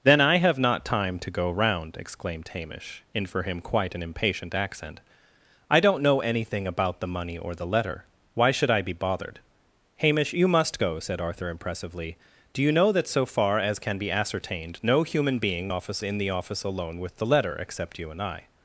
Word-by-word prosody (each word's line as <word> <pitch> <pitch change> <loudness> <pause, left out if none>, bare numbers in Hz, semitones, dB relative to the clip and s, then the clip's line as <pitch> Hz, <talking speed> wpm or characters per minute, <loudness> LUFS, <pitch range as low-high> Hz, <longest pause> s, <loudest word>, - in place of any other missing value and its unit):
"Then 140 +2 +9
I 155 +6 +8
have 175 -4 +4
not 125 -2 +2
time 95 -3 -1
to 90 - -8
go 90 -1 -2
round," 85 -5 0
exclaimed 80 0 -8
Hamish, 80 -4 -10
in 100 -3 -2
for 90 +1 -3
him 90 -3 -5
quite 95 -2 -1
an 85 - -7
impatient 90 +1 -2
accent. 100 0 -5 0.7
"I 150 - +8
don't 195 -4 +5
know 140 -1 +5
anything 115 -3 -2
about 90 0 -2
the - - -3
money 85 -1 -6
or 85 +1 -7
the 85 0 -8
letter. 110 +5 -1 0.3
Why 120 +2 +5
should 135 0 +3
I 110 -3 +4
be 90 0 -5
bothered?" 95 +2 -4 0.6
"Hamish, 150 -2 +3
you 180 +1 +4
must 165 -3 +3
go," 80 -2 -1
said 90 - -4
Arthur, 85 +1 -5
impressively. 85 0 -8 0.4
"Do 135 - -1
you 150 - +5
know 185 +7 +5
that 175 -4 +1
so 135 -3 +2
far 105 -4 +2
as 105 -1 0
can 105 0 -4
be 100 +1 -3
ascertained 90 -4 -3
no 125 +8 +4
human 145 -5 0
being 95 -4 -1
office 95 +2 -4
in 100 0 -3
the 100 -1 -1
office 95 +1 -4
alone 90 -4 -5
with 90 0 -9
the 110 - -2
letter, 145 +3 +3
except - - -8
you 80 -2 -8
and 80 - -10
I. - - -6
100 Hz, 205 wpm, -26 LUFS, 90-130 Hz, 0.7 s, Then